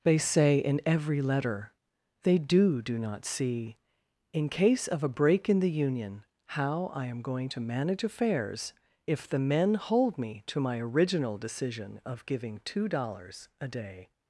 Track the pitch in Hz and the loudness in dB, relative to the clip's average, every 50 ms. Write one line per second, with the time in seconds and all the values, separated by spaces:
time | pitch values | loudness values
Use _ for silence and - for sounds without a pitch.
0 | _ 170 160 160 - - - 165 147 143 143 139 - 143 139 147 - 160 165 160 | _ 4 4 4 2 2 4 6 6 6 6 4 4 2 0 2 2 2 2 2
1 | 151 156 151 143 135 135 135 139 123 120 107 101 110 - _ _ _ _ _ _ | 2 0 0 0 2 2 0 0 0 0 -4 -4 -8 -14 _ _ _ _ _ _
2 | _ _ _ _ - 185 180 180 147 135 175 185 202 196 151 120 110 123 120 113 | _ _ _ _ 2 4 4 4 4 4 6 6 6 6 4 0 -2 -2 -4 -2
3 | 113 107 104 - - - - - 135 123 120 117 113 113 113 _ _ _ _ _ | -2 -4 -6 -6 -8 -8 -4 -2 -2 -2 -2 -4 -6 -8 -12 _ _ _ _ _
4 | _ _ _ _ _ _ - 160 151 143 - 165 190 226 254 247 - - 175 143 | _ _ _ _ _ _ -2 -2 -2 -2 0 4 4 4 4 4 0 -4 -2 -2
5 | 151 143 117 - 147 151 180 196 - - 202 190 185 185 156 151 147 135 131 120 | -2 -2 0 4 4 4 4 4 4 2 2 4 4 2 2 2 0 0 0 -2
6 | 110 98 101 104 - _ _ _ _ - - 143 143 139 151 170 185 - 123 139 | -4 -6 -8 -12 -16 _ _ _ _ -8 -4 -2 -2 -2 -2 -2 -4 -6 -6 -6
7 | 131 123 120 120 117 139 127 127 131 131 - 127 117 113 117 127 143 170 190 190 | -6 -6 -6 -6 -6 -4 -4 -4 -4 -6 -6 -6 -6 -4 -2 -2 0 0 0 -2
8 | - 208 - - 240 226 190 135 107 98 98 - - - _ _ _ _ _ _ | -2 -6 -2 0 0 0 2 0 -2 -4 -6 -8 -10 -12 _ _ _ _ _ _
9 | _ - 156 - - - - 135 135 135 143 156 180 202 214 208 - - 220 240 | _ -4 -4 -4 -2 -4 -2 0 2 2 2 4 4 2 2 0 0 0 2 2
10 | 262 247 180 - 120 110 107 101 _ - - 147 135 127 120 117 117 117 117 151 | 2 2 0 -4 -6 -6 -8 -12 _ -6 -4 -2 -2 -2 -2 -4 -4 0 2 2
11 | 180 185 190 165 135 117 104 98 104 113 - - 135 127 110 110 101 101 107 113 | 2 4 2 -2 -2 -2 -4 -6 -8 -10 -6 -6 -6 -6 -6 -8 -12 -12 -14 -14
12 | _ - 123 117 - - 139 123 120 113 107 104 _ - - 202 214 208 165 143 | _ -10 -10 -10 -6 -6 -6 -4 -4 -8 -10 -10 _ -6 -4 -4 -2 -2 -2 -2
13 | 127 113 98 90 87 95 - - - _ _ _ 143 131 120 123 107 98 95 92 | -2 -4 -8 -10 -12 -16 -18 -18 -20 _ _ _ -10 -6 -6 -8 -8 -8 -12 -14
14 | 92 _ _ _ _ | -18 _ _ _ _